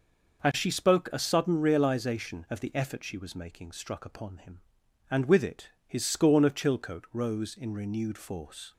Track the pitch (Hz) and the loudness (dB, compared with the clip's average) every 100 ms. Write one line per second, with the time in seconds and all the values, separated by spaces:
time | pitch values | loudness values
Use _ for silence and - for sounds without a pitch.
0 | _ _ _ _ 143 - 185 - 185 185 | _ _ _ _ -2 0 -2 2 4 4
1 | - - - 165 170 165 156 151 139 127 | 2 -6 2 2 4 2 4 4 4 2
2 | 120 117 - 87 - 117 - 139 135 - | -2 -4 -6 -12 -8 -6 -4 -2 -4 -6
3 | - 98 90 90 85 - 85 - - 101 | -10 -10 -10 -10 -12 -14 -16 -14 -10 -10
4 | - - 107 92 - 87 _ _ _ _ | -10 -12 -12 -12 -18 -20 _ _ _ _
5 | _ 135 127 190 113 - - _ _ 123 | _ -2 4 4 4 -8 -20 _ _ -6
6 | - - 160 151 147 - 151 123 - 87 | -4 4 6 8 6 4 0 0 -6 -12
7 | - 117 120 107 107 - 113 104 101 110 | -10 -6 -4 -2 -6 -6 -8 -6 -4 -4
8 | 110 104 - 92 73 - - | -4 -6 -10 -12 -12 -16 -18